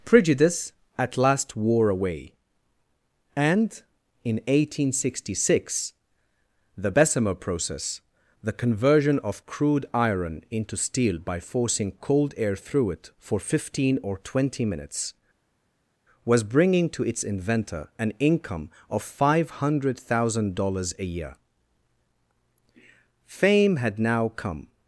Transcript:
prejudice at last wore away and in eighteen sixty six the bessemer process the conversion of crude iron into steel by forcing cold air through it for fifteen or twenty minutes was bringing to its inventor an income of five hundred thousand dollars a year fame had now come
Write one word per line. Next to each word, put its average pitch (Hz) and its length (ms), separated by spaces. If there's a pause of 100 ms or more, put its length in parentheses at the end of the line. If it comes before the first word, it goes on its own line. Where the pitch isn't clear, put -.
prejudice 165 680 (240)
at 127 200
last 135 380
wore 113 320
away 92 460 (1000)
and 175 480 (440)
in 110 220
eighteen 143 440
sixty - 560
six - 460 (840)
the 98 160
bessemer 110 460
process - 680 (420)
the 107 100
conversion 139 680
of - 260
crude 147 480
iron 95 580
into 110 260
steel 104 420
by 87 200
forcing 113 520 (100)
cold 143 360
air 101 200
through 131 320
it - 300
for - 200
fifteen 135 640
or 98 180
twenty 131 460
minutes 76 480 (1120)
was 117 180
bringing 170 460
to - 140
its - 200
inventor 101 720
an 110 220
income 143 500 (200)
of 107 140
five 151 480 (100)
hundred 139 360
thousand 113 560
dollars 95 460
a 98 60
year 85 320 (2000)
fame 202 400
had 110 200
now 113 300
come 80 400 (200)